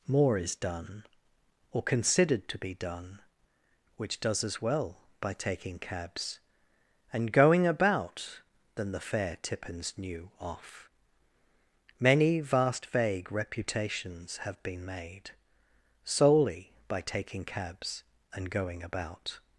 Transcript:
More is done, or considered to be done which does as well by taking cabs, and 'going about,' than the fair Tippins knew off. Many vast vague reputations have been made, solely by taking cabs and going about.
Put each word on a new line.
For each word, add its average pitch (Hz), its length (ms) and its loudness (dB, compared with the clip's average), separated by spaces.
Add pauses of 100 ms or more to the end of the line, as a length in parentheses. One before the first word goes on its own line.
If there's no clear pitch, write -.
More 135 300 6
is 87 180 -2
done, 90 500 -6 (640)
or 120 120 -2
considered 131 680 2
to - 80 -8
be 92 160 -8
done 90 480 -8 (800)
which - 180 -6
does 110 240 0
as 107 160 -4
well 120 380 -2 (220)
by 101 120 -2
taking 92 460 -4
cabs, - 640 -8 (760)
and 113 180 0
'going 165 360 8
about,' 165 760 0 (320)
than 98 200 -4
the 90 60 -4
fair 98 440 -2
Tippins - 520 -8
knew 90 440 -10
off. - 500 -10 (1080)
Many 151 400 6
vast 127 480 2
vague 104 440 0
reputations 104 1040 -6
have - 260 -10
been 90 200 -8
made, 92 480 -12 (720)
solely 143 680 4 (140)
by 95 140 -2
taking 98 440 -6
cabs - 580 -8 (280)
and 92 180 -6
going 90 320 -4
about. 85 580 -8 (180)